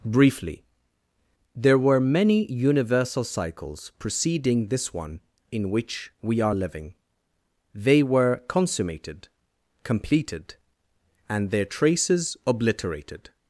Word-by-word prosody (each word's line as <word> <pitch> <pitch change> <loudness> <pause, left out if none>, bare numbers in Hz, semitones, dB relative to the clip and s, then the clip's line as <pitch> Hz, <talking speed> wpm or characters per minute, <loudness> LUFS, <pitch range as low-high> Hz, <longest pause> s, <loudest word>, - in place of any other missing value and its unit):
Briefly, 115 - +2 0.9
there 135 +2 +5
were 135 0 +4
many 200 +11 +3
universal 125 -1 +1
cycles 85 -8 -8
preceding 125 -2 -1
this 130 0 -2
one 80 -1 -10 0.3
in 105 -4 -4
which 115 +3 -4
we 115 +1 0
are 105 -1 +1
living. 85 -5 -7 0.8
They 135 +8 +5
were 130 -2 +2
consummated, 175 - -3 0.5
completed 110 - -2 0.7
and 105 -2 -3
their 100 -1 0
traces 170 +2 +1
obliterated. 115 -3 -3
125 Hz, 100 wpm, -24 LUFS, 105-140 Hz, 0.9 s, there